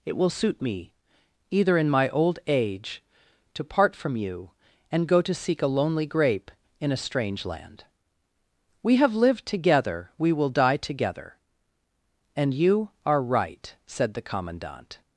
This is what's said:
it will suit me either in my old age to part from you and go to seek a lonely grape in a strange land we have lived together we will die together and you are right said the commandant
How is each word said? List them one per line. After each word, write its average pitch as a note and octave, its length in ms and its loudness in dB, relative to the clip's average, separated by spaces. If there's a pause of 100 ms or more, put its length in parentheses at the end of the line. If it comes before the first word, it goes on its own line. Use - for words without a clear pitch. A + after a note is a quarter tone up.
it - 120 -6
will F3+ 120 2
suit - 340 -2
me G2+ 320 -6 (580)
either F#3 260 2
in D#3 120 2
my C3+ 200 2
old E3 380 0
age A2 560 -2 (500)
to - 120 -8
part G3 300 2
from C3+ 220 -6
you F#2 340 -6 (400)
and E3 180 0
go F3+ 120 6
to F3 140 -2
seek - 280 -4
a C#3+ 40 2
lonely D3+ 400 0
grape C#3 440 0 (280)
in D3 120 -2
a C3 60 0
strange G#2 480 -4
land F2 400 -10 (1000)
we A#3+ 140 4
have B3+ 180 4
lived A#3 300 2
together C#3 720 0
we E3 140 2
will D3 180 0
die C3 260 4
together B2 640 -6 (960)
and C#3+ 160 0
you F#3+ 380 2 (160)
are D3 160 2
right A#2+ 540 -4 (100)
said A2+ 280 -2
the A#2 80 -8
commandant E2+ 800 -10 (180)